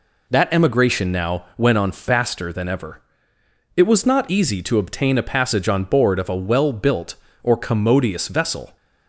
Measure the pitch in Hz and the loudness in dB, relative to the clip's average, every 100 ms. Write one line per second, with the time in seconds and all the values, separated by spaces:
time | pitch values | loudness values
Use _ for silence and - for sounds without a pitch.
0 | _ _ _ 127 175 170 160 113 123 - | _ _ _ 0 2 2 2 4 2 2
1 | 92 90 85 87 - - 120 107 98 - | -2 -2 -2 -6 -8 0 2 2 0 -4
2 | - 123 123 - 87 85 90 92 78 - | -2 -2 -2 -8 -8 -6 -6 -8 -10 -18
3 | _ _ _ _ _ _ _ - 180 220 | _ _ _ _ _ _ _ 2 4 4
4 | 254 269 - 196 147 98 87 113 90 - | 2 0 0 -2 0 -2 0 -2 -2 -2
5 | 135 131 - 135 123 107 101 98 95 139 | 0 0 -2 -4 -2 0 0 -2 2 2
6 | 113 92 90 92 92 123 151 113 139 98 | 2 0 -2 -4 0 2 2 0 0 -2
7 | - - _ _ - 117 - 110 107 139 | -6 -18 _ _ 0 0 0 0 4 4
8 | 123 85 - 107 160 71 62 _ _ _ | 2 -4 -6 -4 -4 -8 -12 _ _ _